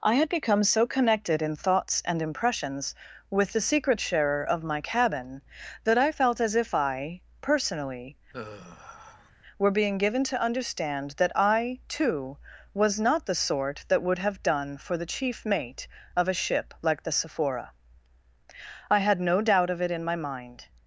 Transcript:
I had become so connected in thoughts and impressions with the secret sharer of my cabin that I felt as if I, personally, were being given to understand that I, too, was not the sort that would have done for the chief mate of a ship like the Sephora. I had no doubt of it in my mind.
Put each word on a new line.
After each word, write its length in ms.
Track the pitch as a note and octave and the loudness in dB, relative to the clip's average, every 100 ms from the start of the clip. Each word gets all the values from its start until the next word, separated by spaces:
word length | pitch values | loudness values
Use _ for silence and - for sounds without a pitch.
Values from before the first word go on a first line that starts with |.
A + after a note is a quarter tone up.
I 120 | G#3+ | 4
had 140 | B3 D#4 | 2 2
become 340 | E4 - G#3 | 0 2 4
so 240 | G3+ A3 A#3+ | 4 2 2
connected 560 | C4+ A#3+ A3 - D#3 | 2 4 2 2 0
in 120 | D#3 | 0
thoughts 460 | D#3 F#3+ F#3 - - | 0 2 2 2 -4
and 180 | - E3+ | -2 -2
impressions 720 | D#3+ D3+ A#3+ A#3 C#3 C#3 - - - - _ | -2 0 -2 0 -6 -6 -8 -12 -20 -20 _
with 240 | G3 G3 | 0 2
the 80 | A3+ | 0
secret 380 | - D4 C#4 B3+ | 0 0 2 0
sharer 440 | - E3 D3 C#3+ | 0 2 2 0
of 200 | D3 E3 | 0 -2
my 180 | D#3+ D3+ | -2 -4
cabin 640 | - A#3 A#3+ D3 B2+ C3+ - - - - | -2 0 2 0 -8 -14 -16 -18 -16 -4
that 120 | - | 2
I 160 | A3+ C#4+ | 4 4
felt 300 | - B3+ A#3+ | 4 2 2
as 160 | A3+ | 2
if 180 | A3+ A3+ | 0 0
I, 480 | E3 C#3 C3 C#3+ F3+ - - | 0 0 -2 -6 -10 -18 -10
personally, 760 | - D4 - E3 C#3 B2+ B2+ - - C3 G#2+ G2+ F2 F2 - - - - - _ - - | 0 0 0 -4 -6 -8 -12 -18 -14 -12 -10 -12 -18 -20 -20 -20 -20 -20 -20 _ -20 0
were 120 | G3+ | 2
being 260 | G3 G#3 G3 | 2 0 0
given 260 | G3+ B3 | 0 0
to 160 | C4+ - | -2 0
understand 720 | A#3 A#3+ A#3+ - D3+ C#3+ C#3+ | -2 -2 -6 -4 -4 -4 -6
that 200 | - F3+ | 0 0
I, 460 | - G3+ A3 A#3+ B3+ - | 4 2 2 0 -8 -12
too, 480 | - D4 D3+ C3 C#3+ - - - | -2 0 0 -6 -12 -18 -20 -10
was 260 | G3 G#3+ G3+ | 0 0 2
not 240 | A3 D#4+ | 2 2
the 100 | - | 0
sort 520 | F3 - C#3+ C3+ C#3+ - | -2 0 0 -2 -6 0
that 140 | F#3 | 2
would 160 | F3+ F3+ | 2 0
have 240 | G3 G3 | -2 -2
done 340 | F3 D3 C#3+ C#3+ | 0 0 -2 -10
for 220 | - E3+ | -6 -4
the 100 | E3 | -4
chief 380 | - C4 A#3 G#3+ | -4 -4 -4 -2
mate 420 | F#3+ B2 - - - - | -2 -2 -12 -16 -20 -4
of 140 | - F3 | 0 0
a 60 | |
ship 400 | F3+ - C#3+ - - | 0 0 -2 -2 -4
like 220 | E3 D#3 | -2 0
the 80 | - | -2
Sephora. 600 | D#3 D#3+ - C#3+ B2+ A2+ _ _ - _ _ _ _ - - - - - | -4 -4 -2 -2 -2 -8 _ _ -20 _ _ _ _ -20 -20 -18 -18 0
I 80 | G#3 | 2
had 200 | G3 F#3 | 4 2
no 220 | F3+ F#3 | 2 2
doubt 300 | A3 F#3+ F3+ | 4 4 4
of 100 | F3 | 0
it 100 | F3 | -2
in 140 | E3+ | -2
my 120 | E3 E3+ | -2 -4
mind. 500 | D3+ C3 B2 B2 - - | -4 -8 -10 -18 -20 -20